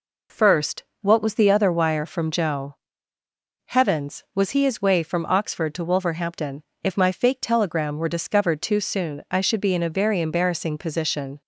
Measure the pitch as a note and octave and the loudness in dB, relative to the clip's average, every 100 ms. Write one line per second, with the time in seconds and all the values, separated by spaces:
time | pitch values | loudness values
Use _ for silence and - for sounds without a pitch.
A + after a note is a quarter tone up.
0 | _ _ _ - G#3+ D#3+ D3+ - _ _ | _ _ _ 2 4 4 0 -10 _ _
1 | F#3+ A3 A3 - G3+ G3+ G3+ E3+ D#3+ D#3 | 2 4 2 2 4 4 2 2 0 0
2 | D3+ - D#3+ D3+ D#3+ C#3+ C#3 - _ _ | -2 -4 -2 -2 -2 -2 -8 -14 _ _
3 | _ _ _ _ _ _ _ B3+ A#3+ D#3 | _ _ _ _ _ _ _ 2 2 0
4 | C#3+ - _ - G3 C#4 C#4 A3+ G3 F3+ | -4 -10 _ -2 0 2 2 2 2 2
5 | D#3+ F3 E3 F#3+ G#3+ - D#3 D#3+ E3 F#3 | 0 -4 0 0 -2 -4 -4 -2 0 0
6 | F3+ D#3+ E3+ - C#3+ C#3 _ _ F#3+ G3 | 0 -2 -6 -4 -6 -6 _ _ -4 2
7 | F#3 - B3 C4+ - A#3 F#3+ D#3+ D3+ D3 | 0 4 0 0 0 0 2 0 -2 -2
8 | D#3+ E3+ - G#3 G3 D3+ - G#3 - G3+ | -2 -4 0 0 2 -2 0 -2 0 -4
9 | E3+ C#3+ - F#3 F#3+ G#3 F#3+ F3+ E3+ D#3+ | -4 -6 -4 -2 0 0 0 0 0 0
10 | G#3 G3 D#3+ E3+ F3+ E3+ E3 D3+ E3 D3+ | 0 0 0 0 0 -2 -4 -4 -4 -2
11 | D#3 D3+ C#3 C#3+ | -2 -4 -6 -10